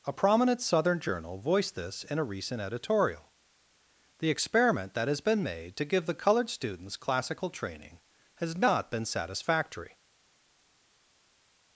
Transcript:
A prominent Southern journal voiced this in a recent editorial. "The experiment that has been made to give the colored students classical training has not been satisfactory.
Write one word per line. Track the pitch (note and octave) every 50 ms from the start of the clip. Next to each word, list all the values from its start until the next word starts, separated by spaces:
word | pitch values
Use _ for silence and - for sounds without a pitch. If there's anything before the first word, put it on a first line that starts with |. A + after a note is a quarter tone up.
| _
A | -
prominent | C#3 - - G3 G#3+ A3+ B3 B3 B3 B3
Southern | - - E3+ D#3+ D#3+ F3 F3 E3
journal | - A#2+ F#2+ E2+ D#2+ E2+ F#2 F#2+
voiced | G#2 C3+ F#3 G3+ G3 - -
this | - F2 F#2 - - -
in | - D3 D#3
a | D#3
recent | A2+ G2 F#2+ - - B2+ A2+
editorial. | G2+ F#2+ A2 B2 - - A3 G#3+ F#3 A2+ E2 D2+ - _ _ _ _ _ _ _ _ _ _ _ _ _ _ _ _ _ _ _
"The | D#3+ D#3+
experiment | D3 - - - - A3+ B3 A#3+ F3 G2+ F#2+ G2 -
that | A#2 A2+ C3
has | D3 -
been | - G#3 A3+ G#3+ F3
made | G#2 E2+ E2 E2 F2 G2
to | - D3+
give | D3 F#3+ F#3 E3
the | E3+ E3
colored | - - G3+ G#3+ A#3 A#3+ A3
students | - - - A2 F#2+ E2+ F2+ G2+ -
classical | - - - C3 C3 C3 - D#3+ - - F3
training | - - - F#2 D#2+ D2+ C#2+ - - - _ _ _ _ _ _ _
has | - E3+ E3 E3
not | F3 - G#3+ F3+ A2+ - - -
been | A2+ A2+
satisfactory. | - - G2 E2+ E2 F#2+ - - - E3 D#3+ D3+ - - - E2 - - _ _ _ _ _ _ _ _ _ _ _ _ _ _ _ _ _ _ _ _ _ _ _ _ _ _ _ _ _ _ _ _ _ _ _ _